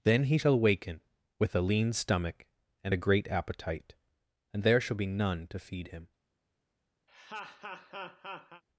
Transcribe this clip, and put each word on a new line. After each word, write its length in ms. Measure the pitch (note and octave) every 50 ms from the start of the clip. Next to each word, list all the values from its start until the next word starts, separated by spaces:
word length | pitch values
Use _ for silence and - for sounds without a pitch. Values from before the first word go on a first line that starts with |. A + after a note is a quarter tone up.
| _
Then 220 | A2 A2+ B2+ C#3
he 120 | C3 D3+
shall 240 | D3+ - D3 C3+ A#2+
waken 420 | A2 G#2+ G2+ - - F#2 E2+ E2 _ _ _ _ _ _ _ _
with 160 | G#2+ - -
a 60 | F#2
lean 320 | F2+ F#2 G#2+ G#2+ A2 A#2 A#2
stomach 540 | - - - G#2 F2 F2 E2 - _ - _ _ _ _ _ _ _ -
and 120 | G2
a 100 | G2 F2+
great 260 | F2 G2+ G2 G2+ - -
appetite 680 | - F2+ - - F#2 - - - E2 - - - - _ _ _ _ _ _ _ _ _ _ _
and 100 | - G#2
there 180 | G2 A2 A#2 B2+
shall 160 | - - A#2+
be 100 | G2+ G2+
none 400 | F#2+ F#2+ G2+ G#2 G2 F2+ E2 E2 -
to 100 | - F#2
feed 300 | - - G2 F2+ F2 -
him.' 200 | - E2 E2+ _ _ _ _ _ _ _ _ _ _ _ _ _ _ _ _ _ _ _ _ _ _ - - - G#3+ G#3 F#3+ - - _ - G#3 F#3 F3+ - _ - G3 F#3 F3 - _ - G3 F#3+ E3 - _ E3+ F3 _ _ _